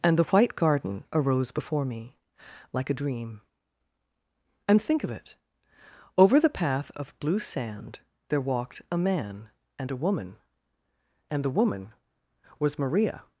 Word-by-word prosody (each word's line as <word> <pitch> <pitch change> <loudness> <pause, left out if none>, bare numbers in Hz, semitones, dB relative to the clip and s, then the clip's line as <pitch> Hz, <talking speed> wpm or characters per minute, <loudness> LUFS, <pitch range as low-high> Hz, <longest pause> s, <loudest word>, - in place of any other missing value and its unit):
And 170 -1 +5
the 170 - +6
white 205 +8 +5
garden 140 - +1
arose 130 -5 +2
before 150 0 -2
me, 120 -1 -8 0.6
like 130 +2 -3
a - - +2
dream, 120 -6 -5 1.3
and 205 +1 +7
think 310 +6 0
of - - -3
it! - - -12 0.8
over 195 +10 +9
the 320 +1 +5
path 145 - -2
of 145 -1 -10
blue 165 +8 0
sand 115 - -7 0.3
there 145 -1 +1
walked 125 -2 -3
a 175 - 0
man 110 - -2 0.3
and 135 0 -5
a - - -2
woman 135 - -2 0.9
and 145 -2 -2
the 140 - 0
woman 100 -5 0 0.7
was 150 -1 0
Maria! 155 +11 0
140 Hz, 145 wpm, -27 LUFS, 125-170 Hz, 1.3 s, over